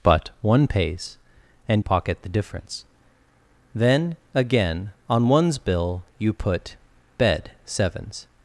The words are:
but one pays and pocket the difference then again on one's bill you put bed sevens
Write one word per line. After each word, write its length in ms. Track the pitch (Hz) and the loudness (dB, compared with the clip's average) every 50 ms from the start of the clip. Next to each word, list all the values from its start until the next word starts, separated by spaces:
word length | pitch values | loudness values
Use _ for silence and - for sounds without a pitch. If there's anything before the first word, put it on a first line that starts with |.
| _ | _
but 280 | 87 80 80 - - - _ | 4 4 4 0 -8 -16 _
one 260 | - 107 113 139 147 | 0 2 4 4 2
pays 520 | - - 101 87 78 85 87 - - - _ _ _ _ - _ _ _ _ _ - | 2 0 -2 -2 -2 -4 -8 -12 -16 -18 _ _ _ _ -20 _ _ _ _ _ 0
and 160 | 110 104 | 0 0
pocket 440 | 101 - 95 87 - - 85 - | 2 2 0 0 0 -2 -6 -6
the 60 | - 92 | -8 -4
difference 580 | 90 104 101 - - 87 - - - - - _ _ _ _ _ _ _ _ _ _ _ _ _ _ _ _ _ | -4 -4 -4 -4 -12 -14 -14 -14 -18 -18 -18 _ _ _ _ _ _ _ _ _ _ _ _ _ _ _ _ _
then 440 | - 110 113 123 131 147 170 170 165 _ _ _ - | -4 2 2 4 4 2 0 -2 -6 _ _ _ -2
again 560 | 135 127 117 127 117 98 85 82 85 98 104 - _ _ - | -2 0 2 0 0 2 0 -2 -4 -8 -10 -14 _ _ -2
on 200 | 120 117 120 120 | 0 2 2 4
one's 300 | 135 156 170 170 151 131 | 4 4 2 0 -2 -4
bill 460 | - 101 90 87 87 87 90 90 - _ _ _ | -4 -2 -2 -2 -2 -4 -6 -8 -10 _ _ _
you 140 | 107 107 | -2 -2
put 420 | 107 - - 107 90 87 - - - _ _ _ _ _ _ _ _ - | -2 -2 -2 -2 -2 -4 -6 -12 -20 _ _ _ _ _ _ _ _ 0
bed 340 | 127 107 80 - - - - _ _ | 2 2 2 0 -6 -14 -20 _ _
sevens 600 | - - - 101 87 - - - 107 - - - _ _ _ | -10 -4 -2 -2 -2 -2 -8 -14 -12 -16 -18 -20 _ _ _